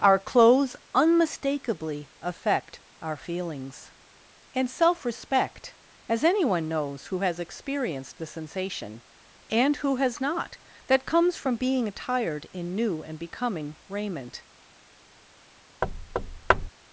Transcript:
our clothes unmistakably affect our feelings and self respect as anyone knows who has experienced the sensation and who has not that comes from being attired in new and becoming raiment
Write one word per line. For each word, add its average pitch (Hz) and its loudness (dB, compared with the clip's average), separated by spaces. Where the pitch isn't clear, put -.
our 190 8
clothes 247 6
unmistakably 277 2
affect 175 -2
our 160 -4
feelings 156 -8
and 254 0
self 339 2
respect - -2
as 233 2
anyone 277 2
knows 147 -2
who 185 -4
has 175 0
experienced 175 -6
the 165 -6
sensation 156 -8
and 262 4
who 277 0
has 254 0
not 294 -4
that 262 2
comes 339 2
from 254 -2
being 254 0
attired 202 -4
in 175 -6
new 190 -2
and 156 -10
becoming 165 -6
raiment 190 -6